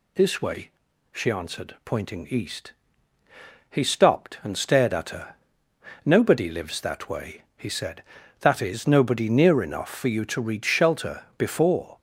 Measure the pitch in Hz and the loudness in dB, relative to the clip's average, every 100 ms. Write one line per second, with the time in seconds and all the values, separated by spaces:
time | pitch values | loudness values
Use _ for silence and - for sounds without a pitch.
0 | _ - 190 - 98 - - _ _ _ | _ 0 2 2 -6 -6 -12 _ _ _
1 | _ - 123 98 82 - 90 - - 120 | _ -4 -2 -2 -6 -12 -14 -18 -6 -4
2 | 98 87 - 127 80 - - _ _ _ | -4 -10 -6 -6 -6 -12 -16 _ _ _
3 | _ _ _ - - _ _ - 143 - | _ _ _ -20 -20 _ _ -4 -2 6
4 | 180 - - - 107 95 - 139 117 87 | 6 6 -8 -12 -8 -6 2 2 4 0
5 | - 82 - - _ _ _ _ - - | -6 -14 -14 -20 _ _ _ _ -20 -6
6 | - 185 226 139 87 82 78 - 85 73 | 4 4 6 2 2 -6 -8 -8 -8 -8
7 | - 78 76 - _ _ 104 - 90 - | -8 -8 -10 -16 _ _ -8 -6 -8 -12
8 | _ - - _ 147 131 104 113 - 143 | _ -20 -20 _ 0 0 -6 -4 4 4
9 | 123 117 110 120 175 143 82 73 - - | 4 0 0 4 4 4 0 -6 -10 -6
10 | 131 110 107 - 113 110 - - 165 160 | -4 -2 -4 -6 -4 -4 -2 2 2 2
11 | 85 71 - _ 110 - 170 139 - - | -8 -10 -16 _ -4 2 2 2 -4 -20